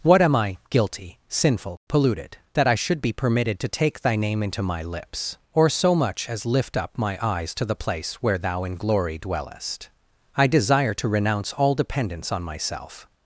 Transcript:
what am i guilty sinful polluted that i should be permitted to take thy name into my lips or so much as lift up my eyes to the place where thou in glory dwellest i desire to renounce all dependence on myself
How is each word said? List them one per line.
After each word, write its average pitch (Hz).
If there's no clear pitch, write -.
what 180
am 151
i 104
guilty 95
sinful 101
polluted 135
that 147
i 123
should 147
be 117
permitted 117
to -
take -
thy 117
name 107
into 101
my 87
lips -
or 160
so 180
much 131
as 113
lift 120
up 87
my 104
eyes 87
to -
the 104
place -
where 101
thou 90
in 92
glory 90
dwellest -
i 139
desire 131
to -
renounce 104
all 139
dependence 113
on 92
myself -